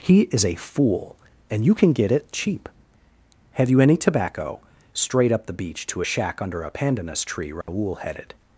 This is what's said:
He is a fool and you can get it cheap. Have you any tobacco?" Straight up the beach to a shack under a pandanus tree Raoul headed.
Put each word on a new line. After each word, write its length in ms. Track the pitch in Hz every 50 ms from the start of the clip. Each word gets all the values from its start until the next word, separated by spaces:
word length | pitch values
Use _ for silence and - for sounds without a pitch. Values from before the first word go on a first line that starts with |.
| -
He 180 | - 185 202 - -
is 120 | - 113 101
a 120 | 90 85
fool 640 | - - - - 143 143 117 92 - - - - _ _ _ _ _ _ _
and 120 | 113 107 113
you 120 | 160 220
can 180 | - 220 170 151
get 180 | - 107 98
it 200 | 120 147 - _
cheap. 360 | - - - 214 180 - - - _ _ _ _ _ _ _ _ _ _ _ _ _ _ _ _
Have 180 | _ - 131 123
you 100 | 131 131
any 180 | 131 143 160
tobacco?" 640 | 170 - - 151 120 92 - - - 78 69 - - _ _ _ _ _ _ _
Straight 380 | - - - - 127 123 120
up 140 | 113 107 -
the 160 | - 87 87
beach 240 | 92 85 80 - -
to 160 | - - 92
a 60 | 87
shack 360 | - - 127 104 87 - -
under 220 | 104 92 87 85
a 80 | 80 80
pandanus 540 | _ - 139 139 135 104 85 82 76 - -
tree 260 | - - - 80 76
Raoul 460 | 76 85 - - 87 101 107 98 85
headed. 360 | - - 82 76 - - _ - _ _ _ _